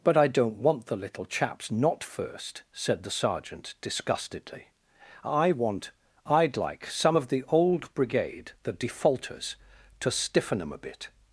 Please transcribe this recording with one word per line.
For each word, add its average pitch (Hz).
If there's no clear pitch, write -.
"But 160
I 147
don't 120
want 127
the -
little 98
chaps -
not 123
first," -
said 92
the 98
Sergeant -
disgustedly. -
"I 151
want 113
I'd 151
like 76
some 160
of 139
the 131
Old 175
Brigade 120
the 117
defaulters -
to 131
stiffen -
'em 73
a 69
bit." -